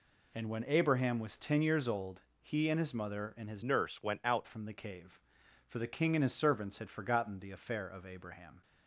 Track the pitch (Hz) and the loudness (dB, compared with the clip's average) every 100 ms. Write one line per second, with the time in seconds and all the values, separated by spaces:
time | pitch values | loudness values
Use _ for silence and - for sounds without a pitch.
0 | _ _ _ 113 110 110 127 160 156 127 | _ _ _ -6 -4 -4 2 4 6 4
1 | 127 120 110 - - 151 156 156 123 101 | 4 0 -2 -8 2 4 4 2 2 -2
2 | 95 90 _ _ - 151 156 156 151 120 | -4 -10 _ _ -2 0 2 2 0 -2
3 | 104 101 107 117 107 104 120 131 85 - | -2 -2 -6 -6 -8 -6 2 2 2 -2
4 | 104 104 120 120 - 110 107 104 - 90 | -2 0 2 0 0 -10 -10 -8 -10 -10
5 | 87 - _ _ - - _ 120 117 - | -14 -20 _ _ -20 -20 _ -4 -4 0
6 | 165 160 135 - 151 117 98 - 104 - | 2 4 2 4 2 4 -2 -8 -10 -8
7 | 98 120 110 95 98 92 - 113 92 92 | 2 2 2 -6 -8 -10 -4 -4 -4 -10
8 | 92 92 90 90 85 87 _ _ | -12 -12 -12 -16 -18 -20 _ _